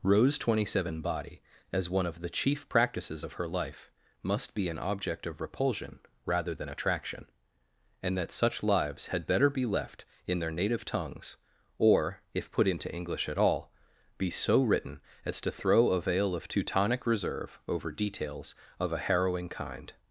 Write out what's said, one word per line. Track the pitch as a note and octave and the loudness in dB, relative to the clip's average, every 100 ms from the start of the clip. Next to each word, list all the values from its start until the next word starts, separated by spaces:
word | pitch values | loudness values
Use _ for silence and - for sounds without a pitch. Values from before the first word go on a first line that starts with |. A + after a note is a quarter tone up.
ROSE | F#2+ G2+ C3 D3 | 4 6 4 2
twenty | - A2 G#2 | 0 2 2
seven | G2 E2+ D#2+ | 0 -2 -2
body | E2 D#2 D2+ - _ - _ | -2 -4 -6 -14 _ -20 _
as | F#2 E2+ | -4 0
one | F#2+ F2+ | 0 0
of | E2 | -4
the | E2+ | -6
chief | - C#3 C#3+ - | -2 0 -2 0
practices | A#2+ A#2+ F#2 - D#2+ | 2 2 -2 -4 -6
of | D#2 | -8
her | - E2+ | -6 -4
life | F2+ D2 - - _ _ _ | -2 -4 -8 -20 _ _ _
must | F#2 G2+ - | -2 -2 -2
be | G#2+ F2+ | -2 -2
an | D#2 | -2
object | F2 G2 F2+ E2 E2+ | -4 -2 -4 -4 -6
of | D2+ | -6
repulsion | D#2+ - C3+ A2 - - - _ | -8 -2 -2 -2 -8 -12 -20 _
rather | - F2 E2 | -2 0 0
than | E2 D2+ | -4 -6
attraction; | D2 F#2+ E2+ - - - _ _ _ _ _ _ _ | -2 -2 -2 -4 -12 -14 _ _ _ _ _ _ _
and | F#2 F#2 | -2 0
that | E2+ | 0
such | - A#2 - | 2 0 2
lives | G#2 F#2+ D2+ C#2+ - | 2 2 0 -4 -4
had | F2+ D#2 | -4 0
better | F#2+ C#3 | 2 2
be | C#3 | 2
left | B2 F2+ C2+ - - _ | 0 0 -2 -14 -20 _
in | - F2+ | -4 -2
their | E2 | -2
native | D#2+ G#2 A#2 | 0 0 -2
tongues, | - G2 D2+ C#2+ - - _ _ _ _ | -2 -4 -4 -8 -12 -14 _ _ _ _
or, | A2+ F#2+ D#2 F#2+ _ | 6 6 4 -6 _
if | F#2 - | -6 -2
put | - | 2
into | G2 E2+ - | 2 2 -4
English | F2 F2 F2 - | -6 -4 -4 -2
at | D#2 | 2
all, | G2+ D2+ - _ _ _ _ _ | 2 2 -4 _ _ _ _ _
be | F#2 | -2
so | - - A#2 | 0 4 4
written | B2 F#2+ - C#2+ _ - | 4 2 0 -12 _ -8
as | - - | -6 -2
to | F#2 | -4
throw | - F#2+ G#2+ A#2 | -2 4 6 6
a | F#2 | 2
veil | F#2 F2+ G2+ | 2 2 2
of | F2 - | 0 0
Teutonic | G2+ - F#2+ G#2 B2+ | 0 2 2 2 0
reserve | A#2 A2 F2 C#2 C#2+ - - | 0 0 0 -4 -6 -10 -4
over | F2 E2 | -4 -4
details | D#2 G#2 - D2+ C#2+ D2 - - _ | -2 -2 -2 -4 -4 -8 -10 -20 _
of | F2 | -2
a | D#2+ | -2
harrowing | - F2+ F#2 F2+ F2+ | 2 2 2 0 -4
kind. | - C#2 C2 D2+ - _ | -6 -8 -8 -12 -20 _